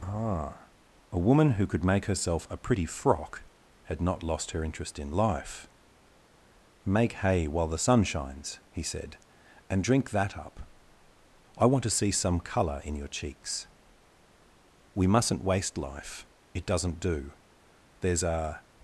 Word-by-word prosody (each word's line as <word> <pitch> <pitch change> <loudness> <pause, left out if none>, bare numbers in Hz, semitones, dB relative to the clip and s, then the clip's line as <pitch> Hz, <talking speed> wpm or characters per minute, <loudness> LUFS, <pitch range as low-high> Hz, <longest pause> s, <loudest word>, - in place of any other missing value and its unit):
Ah! 95 -6 -5 0.4
A 90 - -2
woman 140 - +7
who 100 -5 +1
could - - -2
make 95 +2 +3
herself 90 -4 -1
a - - -8
pretty 85 - 0
frock - - 0 0.4
had - - -7
not 90 0 -1
lost 80 0 -3
her 80 -3 -3
interest 80 0 -7
in 75 -1 -8
life. 90 -7 -1 1.2
"Make 110 +4 +3
hay 90 -5 +3
while 80 +2 0
the 80 0 0
sun 125 -6 +7
shines," 70 -4 -6
he - - -7
said; - - -6 0.5
"and 95 -1 +1
drink 130 +1 +3
that 100 -1 0
up. - - -14 1.0
I 115 - +6
want 130 0 +5
to 110 -6 +3
see 105 -2 +2
some 90 -3 +2
colour 70 -3 -1
in 75 0 -6
your 70 -1 -9
cheeks. - - -6 1.3
We 95 - +3
mustn't 110 +1 +4
waste 95 -1 0
life; - - -9 0.3
it - - -7
doesn't 85 -2 -1
do. 75 -7 -3 0.7
There's 90 -2 +2
a 80 -2 -2
90 Hz, 150 wpm, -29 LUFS, 80-100 Hz, 1.3 s, woman